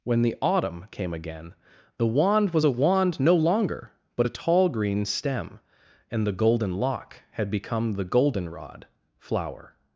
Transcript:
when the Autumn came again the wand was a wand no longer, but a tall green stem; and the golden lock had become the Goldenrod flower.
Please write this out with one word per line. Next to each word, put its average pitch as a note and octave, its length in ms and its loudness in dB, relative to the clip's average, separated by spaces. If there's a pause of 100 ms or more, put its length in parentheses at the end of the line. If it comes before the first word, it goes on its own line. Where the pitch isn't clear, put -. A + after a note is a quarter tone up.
when A#2 180 2
the A#2 200 2
Autumn G#2+ 500 0
came F2 220 -4
again D#2+ 400 -10 (480)
the A#2 60 2
wand F#3 440 2
was D#3 140 2
a D3+ 80 4
wand F3 480 2
no D#3 160 6
longer, E3 560 0 (240)
but A#2+ 100 2
a A#2 60 2
tall F3+ 400 2
green G#2 340 0
stem; G#2 560 -6 (520)
and A2 160 0
the G#2 40 0
golden G#2+ 460 2
lock B2 540 -4
had G#2 180 -4
become A2+ 440 -2
the G2 120 -4
Goldenrod F2+ 800 -2 (320)
flower. E2 600 -6 (180)